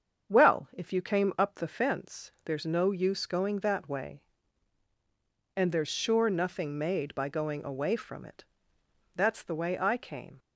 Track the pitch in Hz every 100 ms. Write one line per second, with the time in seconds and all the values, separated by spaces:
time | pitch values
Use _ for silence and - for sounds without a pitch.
0 | _ _ _ 208 302 - 143 - 170 185
1 | - 202 202 - 196 - 160 - 262 185
2 | - - - _ - 151 160 170 190 185
3 | 185 196 - 175 196 202 208 202 135 139
4 | 143 143 _ _ _ _ _ _ _ _
5 | _ _ _ _ _ - 180 160 151 -
6 | - 226 226 175 180 - 151 147 156 190
7 | 139 - 139 156 151 147 143 135 151 226
8 | - 131 120 - - _ _ _ _ _
9 | _ - 208 - - 160 170 185 190 247
10 | - 143 - 131 _